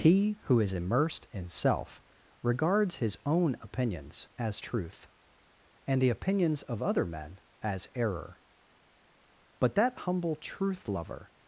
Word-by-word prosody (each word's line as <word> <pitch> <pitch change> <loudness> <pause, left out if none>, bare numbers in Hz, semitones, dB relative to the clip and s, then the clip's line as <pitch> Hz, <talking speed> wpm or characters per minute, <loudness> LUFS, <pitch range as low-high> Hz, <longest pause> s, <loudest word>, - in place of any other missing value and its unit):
He 200 +6 +6
who 125 -4 +5
is 100 -3 +1
immersed 120 - +1
in 95 -6 -7
self 85 - +2 0.4
regards 175 - +2
his 110 -5 0
own 155 -2 +2
opinions 85 - -3
as 110 -4 -2
Truth, 95 -9 -5 0.8
and 135 -1 +3
the 130 - +6
opinions 160 - +1
of 120 -4 -5
other - - +2
men 85 +1 -10 0.2
as 95 -3 -1
error. 110 -7 -3 1.2
But 125 - +2
that 245 +5 +3
humble 175 -3 -1
Truth 185 - -4
lover 85 -5 -6
125 Hz, 130 wpm, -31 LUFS, -, 1.2 s, He